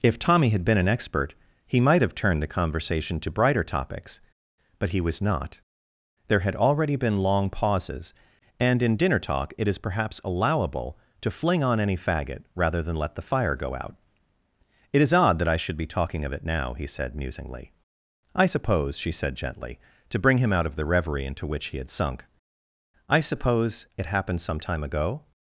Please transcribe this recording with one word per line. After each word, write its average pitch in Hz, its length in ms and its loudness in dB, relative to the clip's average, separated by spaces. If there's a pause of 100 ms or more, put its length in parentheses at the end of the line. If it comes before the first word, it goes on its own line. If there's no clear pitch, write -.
If 117 140 4
Tommy 170 320 4
had 98 160 0
been 107 140 4
an 90 80 4
expert 80 480 -2 (320)
he 127 120 2
might 147 220 6
have 107 140 0
turned 87 260 2
the 76 60 -2
conversation 80 720 -2
to - 100 -6
brighter 117 320 2
topics, - 560 -8 (580)
but 101 120 -2
he 92 100 0
was 82 220 0
not; 92 400 -4 (640)
there 104 120 4
had 95 160 0
already 143 400 2
been 110 260 0
long 98 300 2
pauses, 87 640 -2 (440)
and 123 220 4
in 113 160 4
dinner 170 220 2
talk 69 400 -4
it 104 80 2
is 98 100 0
perhaps 107 460 -4
allowable 90 760 -2 (220)
to 113 100 -2
fling 170 320 0
on 123 180 2
any 101 180 0
faggot 76 460 -2 (120)
rather 85 260 2
than 80 140 -2
let 76 180 -2
the - 140 -10
fire 117 260 0
go 65 220 -6
out. - 200 -10 (920)
"It 139 120 4
is 139 100 4
odd 147 260 6
that 82 120 2
I 80 80 2
should 85 180 -4
be 78 100 -4
talking 80 380 -2
of 67 80 -4
it 69 140 -8
now," 73 260 -2
he 71 140 -8
said - 280 -6
musingly. 64 600 -10 (600)
"I 190 120 4
suppose," 78 560 2
she 85 120 -2
said 71 220 -2
gently, 62 460 -8 (320)
to 110 80 -2
bring 131 180 4
him 120 160 2
out 85 140 2
of 71 80 -4
the 78 100 -2
reverie 78 400 0
into 69 220 -6
which 73 260 -6
he 69 60 -6
had 65 100 -8
sunk, 65 340 -4 (840)
"I 147 100 4
suppose 120 680 0 (100)
it 95 80 -4
happened 95 360 -2
some 80 180 -2
time 80 240 -4
ago?" 78 400 -2 (220)